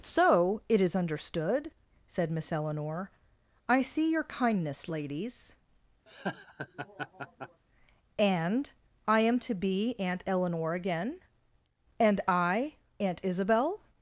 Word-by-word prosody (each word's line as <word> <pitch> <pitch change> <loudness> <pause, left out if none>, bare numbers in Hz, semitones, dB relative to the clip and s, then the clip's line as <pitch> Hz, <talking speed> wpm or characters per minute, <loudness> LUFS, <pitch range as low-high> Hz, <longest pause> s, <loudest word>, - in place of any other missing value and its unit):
"So, 220 - +5
it 220 -2 +5
is 185 -2 +3
understood?" 175 - -1 0.4
said 170 -4 -2
Miss 160 0 -4
Eleanor. 155 +3 -4 0.6
"I 255 +2 +6
see 310 +5 0
your 320 -1 +2
kindness, 185 - -1
ladies." 160 - -7 2.6
"And 205 - +2 0.3
I 220 +1 +6
am 230 +2 +4
to 240 0 -4
be 195 +6 -1
Aunt 180 -1 -2
Eleanor 175 -3 0
again?" 190 - -3 0.8
"And 210 -3 +5
I 185 +11 +2 0.3
Aunt 180 -4 -1
Isabel?" 225 - +1
190 Hz, 105 wpm, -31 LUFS, 170-240 Hz, 2.6 s, I